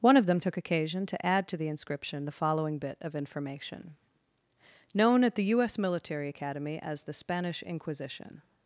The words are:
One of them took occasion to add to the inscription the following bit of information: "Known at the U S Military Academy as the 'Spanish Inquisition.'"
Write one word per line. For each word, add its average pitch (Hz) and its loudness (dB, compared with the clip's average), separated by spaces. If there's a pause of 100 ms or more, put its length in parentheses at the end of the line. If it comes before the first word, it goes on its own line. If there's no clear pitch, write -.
One 262 10
of 226 8
them 180 4
took 175 0
occasion 170 -2
to - -6
add 185 2
to 175 -4
the 156 -2
inscription 151 -6
the 147 -4
following 156 0
bit 135 -6
of 151 -8
information: 143 -10 (960)
"Known 240 6
at 233 2
the 208 0
U 226 4
S 233 0
Military 165 -2
Academy 143 -6
as 151 -6
the 151 -10
'Spanish 175 -4
Inquisition.'" 151 -10 (220)